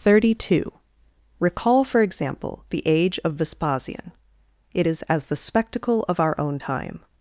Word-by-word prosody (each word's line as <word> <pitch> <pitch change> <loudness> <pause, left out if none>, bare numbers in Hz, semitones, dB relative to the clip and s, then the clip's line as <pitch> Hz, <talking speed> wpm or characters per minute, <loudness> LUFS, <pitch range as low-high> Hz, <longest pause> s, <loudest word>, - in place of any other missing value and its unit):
Thirty 220 +2 +5
two, - - +1 0.7
Recall, 235 +9 +3
for 245 -3 +3
example, 200 -3 -3
the - - -2
age 170 +4 +3
of 160 - -1
Vespasian. 150 -3 -4 0.6
It 175 -1 +1
is 160 -1 0
as 155 -3 +1
the 150 - -3
spectacle 225 +4 0
of 180 -2 +1
our 155 -2 +1
own 145 -1 -2
time. 140 - -6
175 Hz, 150 wpm, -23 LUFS, 155-225 Hz, 0.7 s, Thirty